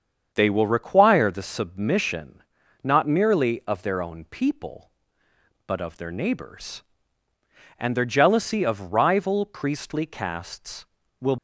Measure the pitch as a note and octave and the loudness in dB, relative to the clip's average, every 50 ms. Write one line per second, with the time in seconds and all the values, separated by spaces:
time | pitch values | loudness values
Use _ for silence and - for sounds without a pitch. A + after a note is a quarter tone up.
0 | _ _ _ _ _ _ _ - G#2+ G#2 G2 G#2+ A2 G2+ A#2 A#2 - - - F#3+ | _ _ _ _ _ _ _ 2 2 4 4 2 2 2 2 -2 -2 2 6 6
1 | G3 A3 G#3+ D#3+ A2+ G2+ F2 G2 F#2+ - - - A2 E2+ F#2 F#2 G2+ A#2 E3+ G#3 | 6 8 6 4 2 0 -2 -4 -10 -8 -6 -6 -8 -6 -6 -4 -2 0 0 -2
2 | - - - E2 D2+ B1+ - - _ _ _ _ _ _ _ _ - C3+ C#3 D#3 | -2 -4 -6 -8 -10 -12 -20 -20 _ _ _ _ _ _ _ _ -2 2 2 2
3 | - D3+ D3 F3 G#3 A3 G#3+ E3 C3+ A#2+ A#2 - _ - G#2 F#2 - G#2 F#2+ F#2 | 2 2 2 2 2 2 2 2 2 0 0 -2 _ -4 -4 -2 -2 -2 -2 -2
4 | F2 E2+ E2 E2 D#2+ _ - - B3+ C#4 - - - D2 - - - _ _ _ | -4 -4 -8 -12 -14 _ -6 -2 -2 -2 -2 -2 -10 -12 -12 -14 -20 _ _ _
5 | _ _ _ _ _ _ _ _ _ _ _ _ _ - F#2+ F2 F2 E2 - - | _ _ _ _ _ _ _ _ _ _ _ _ _ -6 -4 -4 -4 -10 -10 -10
6 | E2+ E2+ E2+ G2 D3 A#3 B2 - C#2 - - - - - - - _ _ _ _ | -10 -8 -6 -4 -4 -4 -4 -6 -8 -16 -16 -16 -14 -14 -14 -16 _ _ _ _
7 | _ _ _ _ _ _ _ _ _ _ _ - - - - _ - B2 A#2+ B2 | _ _ _ _ _ _ _ _ _ _ _ -20 -20 -20 -12 _ -4 -2 0 0
8 | B2 A#2+ A2+ C#3 C#3+ F3+ A3 A3+ - - - G#3+ F3 A#2 G#2+ G2 G2 F2 F#2 A2 | -2 2 6 6 6 6 6 2 0 -2 -2 0 0 0 -2 -4 -6 0 2 2
9 | C3 E3 F#3+ G3 F3+ F#3+ G3 G3+ G3+ - - - - C#3 D3 - - - - D3+ | 4 4 2 0 0 -2 -2 -2 -4 -6 -8 -6 -4 -4 -4 -4 -8 -6 -6 -6
10 | D#3+ D#3 - - G#2+ F2+ E2+ E2+ F2 - - - _ - - - - _ _ _ | -6 -6 -8 -8 -6 -6 -6 -8 -10 -12 -16 -16 _ -16 -16 -16 -18 _ _ _
11 | _ _ _ _ B2+ C3+ C3+ A#2+ | _ _ _ _ -2 -2 0 0